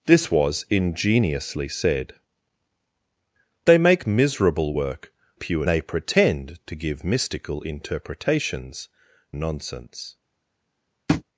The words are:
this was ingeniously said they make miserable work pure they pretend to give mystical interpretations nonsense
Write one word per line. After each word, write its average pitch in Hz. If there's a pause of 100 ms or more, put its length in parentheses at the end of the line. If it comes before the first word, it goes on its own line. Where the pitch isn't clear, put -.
this 160
was 76
ingeniously 90
said 69 (1500)
they 170
make 175
miserable 92
work 69 (240)
pure 78
they 82
pretend 82
to 82
give 76
mystical 80
interpretations 76 (460)
nonsense 73 (1200)